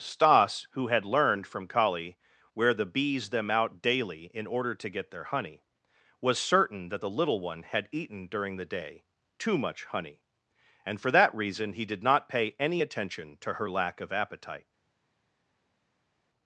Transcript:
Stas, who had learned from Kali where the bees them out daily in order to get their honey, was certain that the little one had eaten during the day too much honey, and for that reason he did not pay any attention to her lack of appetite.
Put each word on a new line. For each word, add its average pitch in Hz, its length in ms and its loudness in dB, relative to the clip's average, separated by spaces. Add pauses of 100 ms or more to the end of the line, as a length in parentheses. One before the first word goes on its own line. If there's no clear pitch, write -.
Stas, 135 680 6
who 131 160 -2
had 110 180 2
learned 107 400 2
from 95 220 -8
Kali 90 500 0 (380)
where 120 180 4
the 104 140 0
bees 135 420 -2
them 107 220 -2
out 110 320 0
daily 98 500 -2
in 110 140 -6
order 120 260 -2
to 107 160 -8
get 95 220 -6
their 85 140 -10
honey, 92 360 -6 (580)
was 123 200 2
certain 104 500 2
that 98 140 -6
the 98 100 -4
little 127 300 0
one 82 240 -8
had 107 260 -4
eaten 104 380 -10
during 98 300 -4
the 90 140 -8
day 80 300 -8 (360)
too 208 200 0
much 92 280 -4
honey, 78 340 -8 (640)
and 104 160 -4
for 131 100 0
that 175 240 6
reason 104 380 -4
he 110 140 -6
did 98 160 -6
not 135 260 2
pay 110 300 0
any 160 240 0
attention 90 560 -6
to 101 180 -6
her 87 160 -4
lack 90 300 -2
of 90 120 -8
appetite. 92 540 -6 (1800)